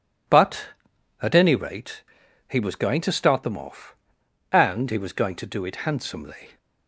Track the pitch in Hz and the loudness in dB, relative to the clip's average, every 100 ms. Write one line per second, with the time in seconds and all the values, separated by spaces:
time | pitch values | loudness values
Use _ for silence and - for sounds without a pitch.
0 | _ _ _ 151 190 - - - _ _ | _ _ _ 6 6 -4 -14 -20 _ _
1 | _ _ 113 170 185 113 80 104 - - | _ _ 2 4 4 2 -2 -10 -14 -18
2 | _ _ _ _ _ 131 101 - 101 143 | _ _ _ _ _ -4 -4 -2 -2 0
3 | 190 - 151 135 - 92 69 - - _ | -2 2 2 2 -2 -8 -10 -16 -20 _
4 | _ _ _ _ _ 185 117 95 127 110 | _ _ _ _ _ 4 4 0 -4 -4
5 | 98 - 104 90 - 107 92 - 156 143 | -6 -4 -4 -4 -8 -6 -6 -6 -4 -4
6 | - 85 73 - - _ _ _ | -6 -10 -12 -18 -20 _ _ _